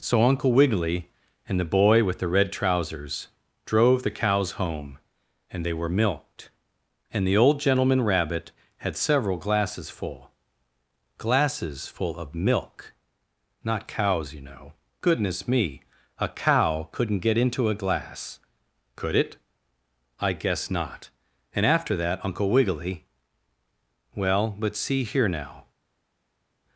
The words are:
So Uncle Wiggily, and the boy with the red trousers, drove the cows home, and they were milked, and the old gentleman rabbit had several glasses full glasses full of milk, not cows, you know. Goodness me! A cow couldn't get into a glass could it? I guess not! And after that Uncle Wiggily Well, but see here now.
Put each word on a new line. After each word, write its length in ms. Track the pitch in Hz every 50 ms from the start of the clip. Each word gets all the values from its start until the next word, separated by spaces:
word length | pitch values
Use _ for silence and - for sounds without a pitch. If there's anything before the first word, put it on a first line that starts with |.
| -
So 200 | - - 110 113
Uncle 280 | 127 135 135 - 131
Wiggily, 600 | 117 127 147 135 113 90 82 82 87 90 - _ _ _ _ _ _ _ _
and 120 | - 95 92
the 160 | 90 80 98
boy 280 | 95 101 104 110 117 113
with 140 | 92 87
the 100 | - 95
red 240 | 85 87 98 101 95
trousers, 760 | - - 104 95 90 87 85 78 80 73 73 73 - - - - _ _ _ _ _ _ _
drove 360 | - 110 110 117 127 131 127
the 160 | 123 107 -
cows 340 | - - 104 98 101 98 90 -
home, 440 | - 98 85 80 76 73 71 67 - _ _ _ _ _ _ _ _ _ _
and 120 | - 90 82
they 100 | 85 82
were 280 | 82 85 82 87 98
milked, 480 | 113 101 80 73 _ _ _ - - - _ _ _ _ _ _ _ _ _ _ _ _
and 160 | - 107 95
the 100 | 95 98
old 220 | 104 117 139 151 131
gentleman 420 | - 139 131 127 131 131 135 131
rabbit 500 | 120 107 95 90 85 78 85 82 - - _ _ _ _ _
had 200 | _ - 95 82
several 400 | - - - 151 139 113 101 92
glasses 540 | 85 85 101 107 107 101 92 - - 80 -
full 400 | - - 95 80 71 67 67 - _ _ _ _ _ _ _ _ _ _ _ _ _ _ _ _ _ -
glasses 680 | - 110 123 139 147 139 - - - 78 71 69 -
full 300 | - - - 98 85 80
of 160 | 85 82 71 78
milk, 600 | 85 92 113 127 92 - - _ - - - _ _ _ _ _ _ _ _ _ _ _ _ _ _ -
not 240 | 110 113 107 -
cows, 460 | - - - 104 101 92 85 78 71 76
you 80 | 73
know. 320 | 67 69 71 - 73 71 - _ _ _ _ _
Goodness 460 | - 175 165 127 107 95 87 - -
me! 360 | - 127 127 101 78 67 - _ _ _ _ _ _ _
A 120 | - 104 -
cow 600 | - - - 156 143 131 101 82 78 80 82 -
couldn't 360 | - - 120 104 104 92 90
get 100 | 113 107
into 320 | 113 123 123 120 - 120 107
a 60 | 104
glass 640 | 101 98 95 90 78 - - - - - - - _ _ _ _ _ _ _ _ _ _ _ _
could 200 | - - 80 82
it? 220 | 113 151 151 - _ _ _ _ _ _ _ _ _ _ _ _ _ _ _ _ _
I 140 | 101 98 92
guess 380 | 82 - 98 90 - - -
not! 400 | 95 87 80 - - - - - _ _ _ _ _ _ _ _ -
And 100 | 104 101
after 320 | 120 156 165 - - 104
that 260 | 85 85 87 92 92 -
Uncle 280 | 98 90 - 101 98
Wiggily 520 | 110 135 123 98 85 76 80 90 92 82 _ _ _ _ _ _ _ _ _ _ _ _ _ _ _ _ _ _ _ _ _ _ _
Well, 400 | 101 95 95 95 101 110 113 101
but 200 | 98 107 104 -
see 260 | - - - 139 135 127
here 240 | - - 139 117
now. 380 | 98 85 78 69 - - - - _ _ _ _ _ _ _ _ _ _ _ _ _ _ _ _ _ _ _ _ _ _